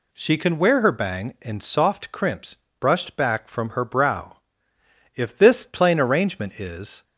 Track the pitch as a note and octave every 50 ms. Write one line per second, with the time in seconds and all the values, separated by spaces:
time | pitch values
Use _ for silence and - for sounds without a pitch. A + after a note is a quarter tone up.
0 | _ _ _ - - - D#3 D#3 - F3+ E3+ D3 F3 G#3 C#4 C4+ G#3+ G3+ B2 -
1 | G#2+ F#2+ F#2 F2+ G2+ C3+ - _ - B2 A2 G2+ - - - D3+ D#3 F#3+ G3 -
2 | - - - - G3+ E3+ G#2 - - - - _ _ _ _ _ - C3 E3 F3
3 | - - _ - C#3+ A#2+ A2 A2 _ - - - A2+ A2+ - B2+ B2 A2 - C3
4 | C#3+ C#3 A2 F2 - - - _ _ _ _ _ _ _ _ _ _ _ _ _
5 | _ _ _ - B2 A2 - _ F#3+ A#3 A#3+ - - _ - - F3+ F3 E3+ D#3+
6 | C3+ A#2+ C3 E3 G3 G3 - - G#2+ F#2+ - - G2+ F2+ E2+ E2+ G2+ - - -
7 | _ _ _